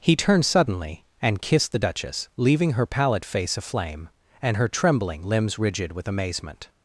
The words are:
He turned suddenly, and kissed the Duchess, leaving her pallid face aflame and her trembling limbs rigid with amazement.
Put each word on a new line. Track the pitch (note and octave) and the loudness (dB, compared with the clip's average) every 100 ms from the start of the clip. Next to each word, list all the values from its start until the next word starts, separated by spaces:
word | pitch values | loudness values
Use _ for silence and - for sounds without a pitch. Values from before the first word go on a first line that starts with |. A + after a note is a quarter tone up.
He | - | 4
turned | D#3+ - G3 | 4 4 4
suddenly, | - F#3+ C#3 F#2 D#2 D#2+ _ _ | 4 2 2 -2 -6 -12 _ _
and | A#2 G#2 | 0 0
kissed | - D#3 - | 2 2 2
the | A2+ | -2
Duchess, | G2 - - - - - | -2 -4 -8 -10 -10 0
leaving | B2+ D3+ E3+ | 2 4 2
her | A#2+ A#2+ | 0 0
pallid | C#3 C#3 G#2 - | 0 0 0 -2
face | G2+ F2+ - | -4 -2 -6
aflame | - A#2 E2 D2+ E2 _ _ _ | -4 -6 -4 -8 -14 _ _ _
and | C3 G#2+ | -2 0
her | A#2+ | 0
trembling | - F3+ C3+ F#2+ D#2 | 2 2 2 0 -6
limbs | F#2 A2 G#2+ - | -2 0 0 0
rigid | G#2+ F#2 F2 | -2 -2 -6
with | E2+ G#2 | -6 -4
amazement. | G2 F#2 E2+ D#2+ - - _ | -4 -4 -6 -10 -16 -20 _